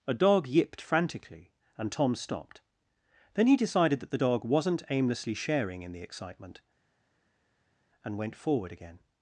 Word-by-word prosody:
A - - 0
dog 195 -4 +4
yipped 155 +7 +1
frantically, 165 +1 -3 0.3
and 110 -1 -5
Tom 135 -5 +1
stopped; - - -9 0.7
then 215 +4 +4
he 275 - +9
decided 185 - +2
that - - -15
the - - -1
dog 125 -4 +1
wasn't 160 +6 +1
aimlessly 120 -4 -1
sharing 105 - -2
in 90 0 -12
the 90 - -13
excitement, 85 - -14 1.4
and 105 -1 -7
went 110 +1 -6
forward 130 - -2
again. 85 0 -17
135 Hz, 150 wpm, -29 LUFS, 110-165 Hz, 1.4 s, he